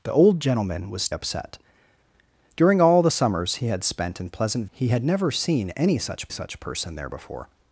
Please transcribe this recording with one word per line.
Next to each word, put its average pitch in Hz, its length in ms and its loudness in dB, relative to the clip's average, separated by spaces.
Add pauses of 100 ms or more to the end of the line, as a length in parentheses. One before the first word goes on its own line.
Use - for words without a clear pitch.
The 110 80 -6
old 175 280 6
gentleman 98 500 0
was 98 220 -6
upset. - 460 -8 (960)
During 185 240 6
all 170 220 8
the 165 100 4
summers 92 460 0
he 120 120 -4
had 95 160 -4
spent 85 360 -6
in 90 100 -8
Pleasant 110 400 -4
He 127 180 -4
had 120 160 0
never 180 260 0
seen 120 400 -2
any 156 280 0
such - 320 -8
such - 340 -12
person 80 340 -8
there 71 140 -8
before. 65 400 -12 (220)